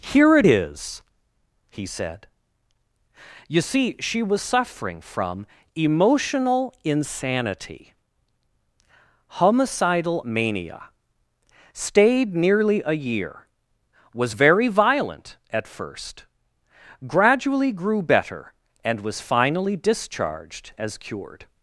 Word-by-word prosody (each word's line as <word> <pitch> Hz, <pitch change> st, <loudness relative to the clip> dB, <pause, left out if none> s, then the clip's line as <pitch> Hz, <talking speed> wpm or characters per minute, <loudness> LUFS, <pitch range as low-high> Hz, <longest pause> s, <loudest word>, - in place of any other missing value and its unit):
"Here 295 Hz, +3 st, +6 dB
it 295 Hz, -, +7 dB
is," 75 Hz, -1 st, +1 dB, 0.7 s
he -, -, -11 dB
said. -, -, -9 dB, 1.2 s
"You 170 Hz, +4 st, +1 dB
see, 265 Hz, +8 st, -1 dB
she 230 Hz, 0 st, -2 dB
was 205 Hz, -2 st, -1 dB
suffering 115 Hz, -, -3 dB
from 95 Hz, +1 st, -7 dB, 0.3 s
emotional 250 Hz, -, +1 dB
insanity 130 Hz, -, -4 dB, 1.4 s
homicidal 175 Hz, -5 st, +1 dB
mania 110 Hz, -7 st, -4 dB, 0.8 s
stayed 225 Hz, +1 st, +3 dB
nearly 205 Hz, +4 st, +2 dB
a 155 Hz, -, -1 dB
year 120 Hz, -, -6 dB, 0.7 s
was 120 Hz, -1 st, -3 dB
very 155 Hz, -, +5 dB
violent 215 Hz, +6 st, 0 dB
at -, -, -4 dB
first -, -, -13 dB, 0.8 s
gradually 265 Hz, -, +3 dB
grew 205 Hz, +3 st, -2 dB
better 170 Hz, -, 0 dB, 0.3 s
and 115 Hz, -1 st, -2 dB
was 110 Hz, +1 st, -7 dB
finally 180 Hz, +11 st, 0 dB
discharged 220 Hz, +2 st, -5 dB
as -, -, -8 dB
cured. -, -, -13 dB
180 Hz, 90 wpm, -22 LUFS, -, 1.4 s, it